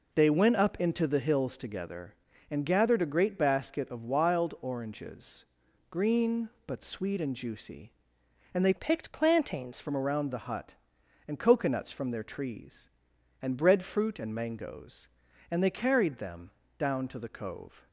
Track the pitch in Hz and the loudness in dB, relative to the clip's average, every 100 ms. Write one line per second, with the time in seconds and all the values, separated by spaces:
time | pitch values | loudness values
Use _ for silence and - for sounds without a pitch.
0 | _ - 156 151 220 240 202 - 175 165 | _ 4 6 6 4 4 2 2 -2 0
1 | 156 139 123 143 131 - 120 101 87 87 | 0 2 2 2 0 -4 -8 -6 -6 -8
2 | 90 _ _ _ _ 147 143 185 220 226 | -12 _ _ _ _ -4 2 2 4 2
3 | 156 151 208 196 143 135 127 - 131 120 | 2 2 0 2 2 2 -2 -6 -6 -8
4 | 117 139 165 175 170 - 127 123 113 107 | -2 0 2 2 -2 -4 -6 -6 -6 -10
5 | - 80 - - _ _ _ _ _ 165 | -12 -14 -18 -20 _ _ _ _ _ -2
6 | 214 233 226 233 226 _ - - - - | 2 2 2 0 -4 _ -10 -10 -8 -4
7 | 196 196 147 123 120 104 - 76 101 _ | -2 0 -2 -4 -6 -8 -12 -14 -16 _
8 | _ _ _ _ _ 180 190 190 - 330 | _ _ _ _ _ 2 2 2 0 0
9 | - - 311 339 - 147 127 - - 143 | -2 2 6 6 2 -6 -6 -8 -2 0
10 | 135 147 143 120 - 107 - - _ _ | 0 0 -2 -4 -4 -6 -6 -20 _ _
11 | _ _ - 147 233 247 165 117 - - | _ _ -10 0 6 6 6 0 -4 -6
12 | 131 117 110 - 135 110 - - - _ | -4 -4 -6 -8 -8 -10 -14 -20 -20 _
13 | _ _ _ _ 131 131 170 196 175 - | _ _ _ _ -4 4 6 6 2 -2
14 | 220 208 110 110 117 113 - - 113 - | -2 -4 -6 -4 -4 -6 -8 -10 -14 -18
15 | - _ _ _ - 170 185 - 247 269 | -20 _ _ _ -4 0 0 0 2 2
16 | 180 123 95 85 87 _ _ _ 143 135 | 2 -2 -8 -10 -14 _ _ _ -2 0
17 | 131 127 110 - 98 80 50 - _ | -4 -6 -10 -8 -8 -8 -12 -20 _